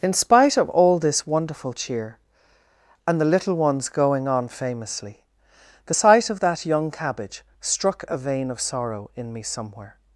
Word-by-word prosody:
In 185 0 0
spite 250 +8 +6
of - - +3
all 180 +1 +5
this 155 -3 0
wonderful 155 -4 -4
cheer, 115 -2 -7 0.9
and 170 -2 +1
the - - +3
little 185 +4 +2
ones 145 -6 0
going 140 -2 0
on 125 -2 -1
famously, 115 -4 -8 0.6
the - - -5
sight 220 +5 +6
of 210 -3 -5
that 175 -3 -1
young 155 -1 -1
cabbage 130 -11 -8 0.2
struck 195 -1 -1
a 165 - -4
vein 135 -1 -4
of 120 -3 -9
sorrow 115 -5 -5
in 120 -2 -10
me 115 -1 -11
somewhere. 105 -2 -10
140 Hz, 165 wpm, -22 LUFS, 120-170 Hz, 0.9 s, spite